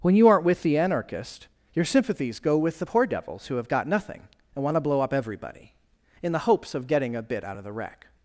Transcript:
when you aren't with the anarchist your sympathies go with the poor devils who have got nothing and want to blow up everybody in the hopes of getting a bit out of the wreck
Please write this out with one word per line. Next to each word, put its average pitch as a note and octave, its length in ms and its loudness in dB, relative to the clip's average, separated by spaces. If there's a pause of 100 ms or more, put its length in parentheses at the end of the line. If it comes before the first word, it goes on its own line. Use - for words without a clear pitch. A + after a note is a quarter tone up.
when F3+ 140 4
you A3+ 120 8
aren't F#3+ 180 6
with F3 180 2
the D3 160 2
anarchist B2+ 680 -4 (280)
your E3 100 0
sympathies D3+ 540 0
go D3+ 180 0
with D#3 220 -2
the F3+ 80 -6
poor A#3+ 200 0
devils G2 420 -8
who C3 100 -4
have A#2 100 -6
got C3 180 0
nothing - 380 -6 (320)
and C#3 80 -6
want D3 120 -2
to D#3+ 60 2
blow C#3+ 200 0
up C3+ 100 -2
everybody A2 640 -8 (480)
in E3+ 120 -4
the D#3+ 60 -2
hopes - 360 0
of B2+ 100 -6
getting C3 300 0
a A#2 80 -8
bit A2 200 -6
out G2 140 -10
of G2+ 80 -16
the G#2 80 -12
wreck - 360 -12 (160)